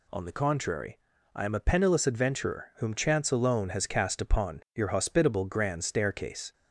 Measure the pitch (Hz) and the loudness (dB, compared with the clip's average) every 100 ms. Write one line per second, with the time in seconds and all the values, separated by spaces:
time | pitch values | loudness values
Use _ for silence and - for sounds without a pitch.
0 | _ 92 87 - 143 147 - 78 57 - | _ -8 -8 -2 0 0 -2 -4 -8 -14
1 | _ _ _ - 104 104 - 180 190 170 | _ _ _ -6 -4 0 2 4 4 4
2 | - 113 127 139 - - - - 113 107 | 2 0 0 0 -4 -6 -12 -6 -4 -2
3 | - 151 147 127 123 120 95 95 - 120 | 0 0 2 2 2 2 0 -4 -2 0
4 | 98 - - 110 95 80 _ - 101 101 | 0 -2 2 2 2 -8 _ -4 0 0
5 | - 170 156 104 95 110 101 85 - 117 | 2 2 4 2 -2 -2 -2 -2 -4 0
6 | 104 - 60 - - _ _ | 0 -2 -10 -10 -14 _ _